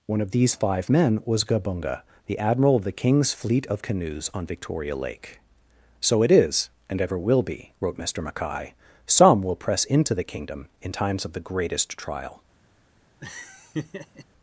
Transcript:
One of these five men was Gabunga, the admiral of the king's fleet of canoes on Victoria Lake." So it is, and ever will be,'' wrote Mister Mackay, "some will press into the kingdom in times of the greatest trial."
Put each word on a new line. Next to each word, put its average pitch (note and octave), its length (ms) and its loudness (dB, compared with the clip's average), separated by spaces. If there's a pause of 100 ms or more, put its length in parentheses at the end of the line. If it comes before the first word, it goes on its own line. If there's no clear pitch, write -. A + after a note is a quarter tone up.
One G#2+ 140 0
of G2 100 -4
these B2 240 4
five F#2+ 340 0
men B2+ 360 4
was A2+ 180 0
Gabunga, F#2 580 -2 (240)
the G2+ 140 -4
admiral B2 360 4
of G#2+ 80 0
the G2 80 -2
king's C3+ 420 2
fleet A#2 340 -2
of - 140 -4
canoes D#2+ 520 -4
on F2+ 120 -4
Victoria D#2+ 500 -6
Lake." C2 440 -10 (640)
So A2 220 4
it B2+ 80 4
is, A#2+ 400 4 (180)
and F#2+ 100 -6
ever F#2 200 -2
will A#2 240 2
be,'' - 360 -10
wrote F2 200 -4
Mister D#2 200 -6
Mackay, D2 540 -8 (320)
"some C3+ 380 8
will F#2 120 -2
press - 300 -2
into C#3+ 300 2
the F#2 80 -2
kingdom C#2+ 460 -12 (120)
in F2+ 100 -8
times G2 360 -2
of E2 80 -10
the F2 100 -8
greatest F2 460 -4
trial." - 520 -10 (2000)